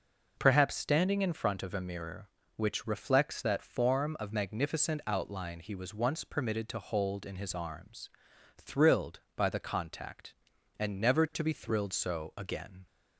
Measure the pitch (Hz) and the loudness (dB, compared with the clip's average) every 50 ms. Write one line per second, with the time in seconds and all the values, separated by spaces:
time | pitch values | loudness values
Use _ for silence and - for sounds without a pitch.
0 | _ _ _ _ _ _ _ _ - 135 127 147 143 139 - - - - 147 156 | _ _ _ _ _ _ _ _ 4 6 8 8 6 4 2 -8 0 2 4 4
1 | 180 190 202 202 196 180 165 - - 107 98 - - 90 95 95 92 90 87 85 | 4 2 2 0 0 -2 -2 0 0 0 0 0 -4 -4 -4 -4 -4 -4 -4 -4
2 | 82 82 87 98 107 _ _ _ _ _ _ - 110 104 - - - 110 107 - | -6 -6 -8 -10 -12 _ _ _ _ _ _ 0 0 0 0 -2 -4 -4 -4 -4
3 | - - 131 135 143 - - - - 117 101 - - - - - 120 123 131 139 | 0 4 4 4 4 4 -4 -4 -2 0 -2 -2 -4 -6 -2 0 2 2 2 2
4 | 147 156 156 - 110 101 107 107 101 95 107 110 139 143 - 151 - - 156 147 | 0 -2 -4 -6 -6 -2 -2 -2 -2 -2 0 -2 0 0 0 -2 0 -2 -2 -4
5 | - 110 104 95 76 - 101 95 90 85 85 85 - - 101 92 92 90 - 107 | -2 0 0 0 0 -2 -4 -4 -4 -4 -6 -8 -6 -8 -6 -6 -6 -8 -2 0
6 | 117 127 156 - - _ - 156 131 113 104 113 113 - - 107 - - - 104 | 0 0 0 -2 -8 _ -4 -2 -2 0 -2 -2 -4 -4 -8 -8 -6 -2 0 0
7 | 101 98 98 98 - 95 95 92 101 92 87 87 85 80 78 78 82 - - - | 2 0 -2 -4 -6 -8 -8 -6 -6 -4 -4 -4 -4 -4 -6 -8 -12 -16 -16 -16
8 | - - _ _ _ _ - - - - _ - - - - 135 151 160 135 101 | -16 -16 _ _ _ _ -20 -20 -20 -20 _ -20 -18 -6 2 6 8 8 8 6
9 | 78 73 - - _ _ _ - 101 95 95 104 - - - 92 85 82 - - | 2 -4 -10 -14 _ _ _ 0 2 2 2 -2 -4 -2 -4 -4 -4 -4 -8 -10
10 | - - - - - - - _ _ _ _ _ _ _ _ - 107 104 101 95 | -10 -10 -10 -14 -20 -20 -20 _ _ _ _ _ _ _ _ -4 -2 -2 0 2
11 | 107 120 131 156 160 156 _ - 151 156 156 - - - 110 107 101 98 - - | 4 4 6 4 2 2 _ -2 -2 -2 -2 -4 -2 0 0 0 0 0 -2 -2
12 | - 92 85 80 78 - _ - 98 92 85 78 85 - 90 92 92 _ _ _ | 0 0 -2 -2 -4 -6 _ -10 -6 -4 -4 -6 -6 -10 -14 -16 -16 _ _ _
13 | _ _ _ | _ _ _